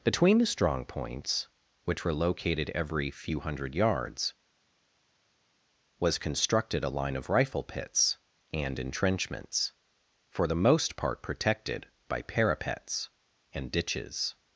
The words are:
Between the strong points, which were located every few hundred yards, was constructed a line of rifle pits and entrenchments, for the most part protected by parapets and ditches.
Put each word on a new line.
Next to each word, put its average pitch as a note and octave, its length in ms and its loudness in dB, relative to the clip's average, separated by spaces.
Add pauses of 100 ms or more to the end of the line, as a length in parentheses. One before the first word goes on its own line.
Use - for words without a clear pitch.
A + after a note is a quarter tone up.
Between F#3+ 360 6
the A#3 80 4
strong C2+ 380 2
points, - 600 -4 (380)
which E2+ 180 -2
were E2+ 100 2
located D#2+ 600 0
every D2+ 380 -2
few D#2 300 -4
hundred C#2 340 -6
yards, E2 580 0 (1700)
was E2+ 180 2
constructed D#2 680 0
a C2+ 100 -2
line C#2 220 -2
of C2 120 -6
rifle A2 340 2
pits - 540 -2 (360)
and C2+ 260 -2
entrenchments, - 960 -2 (560)
for F2 180 0
the D#2+ 80 2
most A#2 400 4
part - 260 -4
protected - 640 -2 (200)
by - 140 -2
parapets - 880 -2 (440)
and C2+ 200 -6
ditches. - 600 -4 (200)